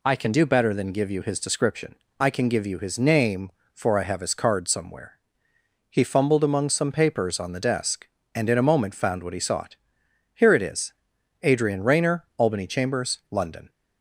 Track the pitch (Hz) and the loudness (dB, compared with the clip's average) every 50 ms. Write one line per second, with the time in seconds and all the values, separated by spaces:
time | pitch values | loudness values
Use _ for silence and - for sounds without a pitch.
0 | _ 135 135 - - 113 110 147 165 135 131 127 117 110 101 101 95 98 95 104 | _ 0 -2 0 0 0 2 2 4 4 4 2 4 2 -2 -2 -4 -4 -4 -4
1 | 104 95 101 92 85 110 95 - - 92 - - 127 107 - - - - - _ | -4 -2 -4 -4 -4 -4 -6 -6 -6 -6 -2 0 0 0 0 -4 -16 -16 -18 _
2 | _ _ _ _ 135 139 - - 127 120 120 110 101 101 92 87 104 92 87 110 | _ _ _ _ 0 0 0 0 -2 0 0 0 -2 -4 -6 -6 -6 -8 -4 0
3 | 123 147 160 151 123 107 98 92 95 92 _ _ _ _ _ - - 120 104 101 | 2 4 4 4 4 2 0 -4 -8 -10 _ _ _ _ _ -2 0 2 2 2
4 | 92 92 98 87 92 - - - - 120 107 92 87 - - - 87 87 82 - | 0 0 -4 -4 -4 -6 -4 0 0 0 0 0 -2 -4 -4 -4 -6 -12 -14 -16
5 | - - _ _ _ _ _ _ _ _ _ _ _ _ _ _ _ _ _ - | -18 -18 _ _ _ _ _ _ _ _ _ _ _ _ _ _ _ _ _ 0
6 | 127 - - 135 135 143 156 151 156 143 143 143 143 143 - - 147 143 139 156 | 0 4 2 2 4 4 4 2 4 2 2 0 0 0 -2 -2 -2 -2 0 2
7 | 160 156 - - 95 90 85 - 90 87 90 90 92 123 107 - - - - - | 0 2 2 -2 -4 -4 -4 -6 -8 -8 -8 -4 -2 -2 -2 -2 -4 -8 -8 -8
8 | - _ _ _ _ _ _ 117 110 110 120 123 123 147 160 151 107 95 - - | -12 _ _ _ _ _ _ -4 0 2 2 4 4 4 4 2 0 -2 -4 -4
9 | - 98 90 90 90 87 90 90 - - 107 82 85 - - _ _ _ _ _ | -4 -4 -4 -4 -8 -10 -8 -8 -4 -4 -4 -4 -4 -12 -20 _ _ _ _ _
10 | _ _ _ _ _ _ _ - 233 226 180 120 95 80 - - - - _ _ | _ _ _ _ _ _ _ 4 4 4 6 4 0 -4 -6 -8 -10 -10 _ _
11 | _ _ _ _ _ _ _ _ - 151 131 117 117 104 98 95 95 117 143 165 | _ _ _ _ _ _ _ _ 2 2 2 4 2 -2 -2 0 2 2 2 4
12 | 170 170 170 165 _ _ _ - 117 110 107 101 95 90 - 139 127 131 135 127 | 2 0 -2 -2 _ _ _ 0 2 2 2 -2 -6 -4 -2 -2 -2 -2 -2 -4
13 | 123 - - _ _ _ 101 101 90 82 80 - - - _ _ _ _ _ _ | -4 -6 -8 _ _ _ -4 -4 -4 -4 -8 -16 -20 -20 _ _ _ _ _ _